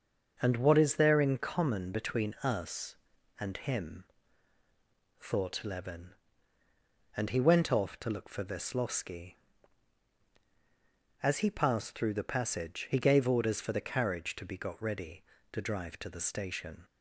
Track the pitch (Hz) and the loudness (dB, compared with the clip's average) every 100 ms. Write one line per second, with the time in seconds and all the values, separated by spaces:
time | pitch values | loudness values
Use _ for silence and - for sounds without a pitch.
0 | _ _ _ _ 127 117 135 156 151 - | _ _ _ _ 0 4 6 6 6 6
1 | 151 151 139 135 - - 160 101 92 92 | 6 6 4 0 -2 0 0 0 -2 -4
2 | - 120 107 - 135 101 85 - - - | -2 -2 -2 -2 -2 -2 -4 -10 -10 -14
3 | _ _ _ - 101 92 - 123 80 87 | _ _ _ -8 -6 -4 -4 -2 -4 -12
4 | - _ _ _ _ _ _ _ _ _ | -18 _ _ _ _ _ _ _ _ _
5 | _ _ - 107 92 - 107 92 92 85 | _ _ -2 -2 -2 -4 -6 -6 -8 -12
6 | 90 - _ _ _ _ _ _ _ _ | -14 -20 _ _ _ _ _ _ _ _
7 | _ - 104 123 135 175 160 117 98 - | _ -4 0 4 6 6 6 2 2 -4
8 | 117 104 - - 95 92 - 127 120 - | -4 -4 -6 -8 -6 -6 -4 -4 -2 -4
9 | - 87 90 _ _ _ _ _ _ _ | -6 -12 -12 _ _ _ _ _ _ _
10 | _ _ _ _ _ _ _ _ _ _ | _ _ _ _ _ _ _ _ _ _
11 | _ _ 143 - 214 - 143 113 - - | _ _ -2 2 -2 2 2 2 -4 -2
12 | 110 104 - 127 120 98 82 - - 135 | -2 0 -2 -2 -2 -4 -6 -10 -2 2
13 | 139 139 123 123 110 107 - 104 - 135 | 6 6 6 2 2 -2 -2 -4 -2 -2
14 | 113 87 - - 90 92 98 85 110 95 | 0 -2 -6 -10 -10 -8 -8 -6 -6 -6
15 | 82 87 _ _ _ - 98 101 85 - | -8 -14 _ _ _ -6 -4 -4 -4 -10
16 | 95 87 - - 95 - 82 80 - _ | -10 -8 -6 -4 -6 -6 -10 -14 -20 _